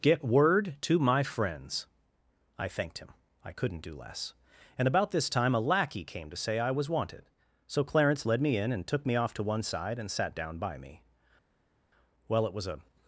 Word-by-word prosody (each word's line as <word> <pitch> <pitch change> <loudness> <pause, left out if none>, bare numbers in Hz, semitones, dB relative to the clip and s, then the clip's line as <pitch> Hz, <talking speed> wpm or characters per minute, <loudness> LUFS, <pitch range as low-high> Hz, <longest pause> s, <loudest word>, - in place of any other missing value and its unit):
Get 155 +1 +5
word 155 - +5
to 165 - +4
my 130 -3 +4
friends! 85 - -3 0.7
I - - -3
thanked - - -5
him; - - -16 0.3
I - - -11
couldn't 80 -2 -5
do - - -10
less; 75 - -8 0.4
and 130 - +2
about 190 +9 +3
this 155 -6 +2
time 125 -2 +3
a 115 - +3
lackey 110 - +1
came 75 -1 -11
to - - -13
say 110 +5 -1
I 120 +3 +1
was 145 +2 -1
wanted; 160 -2 -3 0.4
so 145 - +1
Clarence 145 0 +3
led 115 +3 +2
me 145 -5 +3
in 105 +5 -1
and 90 -8 -4
took 145 -1 -1
me 120 -2 +1
off 120 -2 0
to 110 - -3
one 110 +1 -1
side 110 +2 -4
and 105 -3 -7
sat - - -2
down 80 0 -7
by 70 - -6
me. 65 +1 -18 1.2
Well, 110 0 +2
it 100 - -7
was 105 -2 -5
a - - -8
120 Hz, 205 wpm, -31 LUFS, 105-145 Hz, 1.2 s, Get